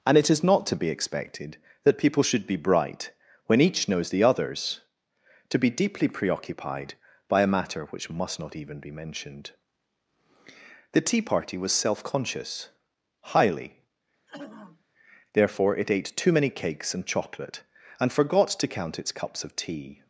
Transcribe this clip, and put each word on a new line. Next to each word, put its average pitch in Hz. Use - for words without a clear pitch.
And 139
it 147
is 156
not 185
to -
be 82
expected 76
that 143
people 143
should 113
be 98
bright 82
when 117
each 180
knows 87
the 95
others 78
to 123
be 123
deeply 180
preoccupied 78
by 98
a 98
matter 85
which -
must 85
not 78
even 76
be 71
mentioned. 73
The 151
tea 226
party 92
was 92
self -
conscious, -
highly. 87
Therefore, 101
it 101
ate 98
too -
many 147
cakes -
and 92
chocolate, -
and 127
forgot 160
to -
count 85
its -
cups -
of 73
tea. 71